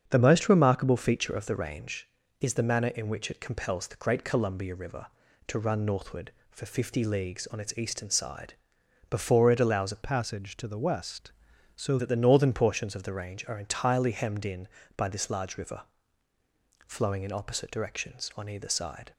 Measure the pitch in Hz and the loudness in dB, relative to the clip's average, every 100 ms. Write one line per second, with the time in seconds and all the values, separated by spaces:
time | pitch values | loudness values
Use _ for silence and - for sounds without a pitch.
0 | _ 131 123 156 - 190 135 131 131 123 | _ 6 8 6 6 6 8 6 2 2
1 | - 117 - 104 - 101 80 76 - - | 2 0 -2 -4 -4 -4 -4 -8 -10 -12
2 | - _ _ _ 135 - 117 120 120 120 | -14 _ _ _ -2 0 2 2 0 -2
3 | 107 107 - - - 110 - 90 - - | -4 -4 -6 -10 -8 -6 -2 -4 -4 -6
4 | - 120 - 127 101 92 95 90 87 - | -2 0 0 0 0 -2 -6 -8 -10 -10
5 | - _ _ _ - 117 110 107 104 98 | -14 _ _ _ -8 -4 0 0 0 -2
6 | - 87 - _ _ - 104 - 120 131 | -4 -12 -12 _ _ -14 -6 -4 -2 0
7 | 110 104 92 92 - 110 104 - 113 - | 0 0 -4 -8 -10 -8 -8 -6 -6 -8
8 | 104 - 67 71 - - _ _ _ _ | -2 -2 -2 -10 -14 -20 _ _ _ _
9 | _ 113 - 120 120 120 117 104 98 101 | _ -4 4 6 8 6 4 2 -2 -6
10 | - 131 - 104 98 - 113 104 156 110 | -4 -2 -2 -8 -10 -10 -10 -4 -4 -4
11 | - - - _ _ _ _ - - 135 | -8 -14 -18 _ _ _ _ -10 -2 0
12 | 120 117 123 139 139 117 113 - 107 98 | 2 4 8 8 8 4 2 2 -6 -8
13 | 95 95 90 98 - 107 101 - 123 127 | -6 -8 -8 -10 -10 -10 -6 -2 2 2
14 | 123 104 113 104 104 90 92 - - - | 0 0 -4 -2 -4 -8 -12 -18 -20 -6
15 | 101 98 - 101 95 - 90 - - _ | -4 -4 -6 -6 -6 -8 -10 -12 -14 _
16 | _ _ _ _ _ _ _ _ _ - | _ _ _ _ _ _ _ _ _ -4
17 | 107 98 98 98 101 - - 110 104 - | -2 -2 -4 -6 -6 -8 -6 -6 -6 -8
18 | - 117 - - 104 101 - - 85 - | -10 -10 -12 -10 -10 -10 -4 -4 -4 -10
19 | - | -18